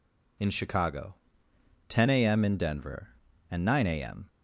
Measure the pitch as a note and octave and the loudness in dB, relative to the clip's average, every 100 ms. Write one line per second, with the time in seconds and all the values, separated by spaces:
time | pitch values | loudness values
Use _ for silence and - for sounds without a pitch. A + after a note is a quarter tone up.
0 | _ _ _ _ G2+ - - G2 E2+ C#2+ | _ _ _ _ -2 -2 -2 0 0 -4
1 | G2 - _ _ _ _ _ _ _ - | -12 -16 _ _ _ _ _ _ _ 0
2 | A#2+ C3+ A2 G#2+ G#2 G2 E2 D2 C#2 - | 2 4 4 4 2 2 0 -2 -8 -12
3 | - - _ _ _ F2 F#2 C#3+ G2 D#2 | -14 -20 _ _ _ -2 0 2 0 -2
4 | A#1+ G1+ G2 _ | -6 -12 -18 _